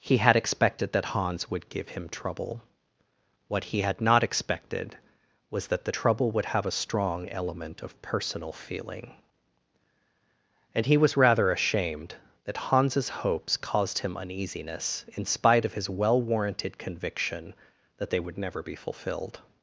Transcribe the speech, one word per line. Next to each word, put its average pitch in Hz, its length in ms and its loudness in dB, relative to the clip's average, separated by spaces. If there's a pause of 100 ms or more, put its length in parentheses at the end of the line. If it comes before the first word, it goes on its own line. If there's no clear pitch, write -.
He 135 140 4
had 113 180 6
expected - 580 2
that - 200 0
Hans 90 380 -2
would 90 180 -4
give - 200 -8
him 87 200 -8
trouble: 95 520 -6 (880)
what 101 180 0
he 104 160 0
had 95 200 0
not 117 220 6
expected - 720 -4 (540)
was 104 160 -4
that - 180 -2
the - 60 -2
trouble 117 420 2
would 107 140 0
have 101 200 0
a 92 160 -2
strong 92 500 -2
element 87 520 -6
of - 180 -14
personal - 520 -4
feeling. - 640 -8 (1600)
And 113 140 0
he 147 100 6
was 147 200 6
rather 113 340 6
ashamed 85 640 0 (300)
that - 240 -6
Hans's 131 400 4 (180)
hopes 85 300 0
caused - 420 -2
him 90 180 -4
uneasiness 92 880 -6 (100)
in 101 100 -4
spite 117 400 4
of 104 80 -4
his 101 160 -4
well 107 320 2
warranted 107 580 -2
conviction 85 760 -6 (440)
that - 140 -6
they 92 100 2
would 87 180 -8
never 92 240 -4
be 82 140 -8
fulfilled. - 640 -6 (220)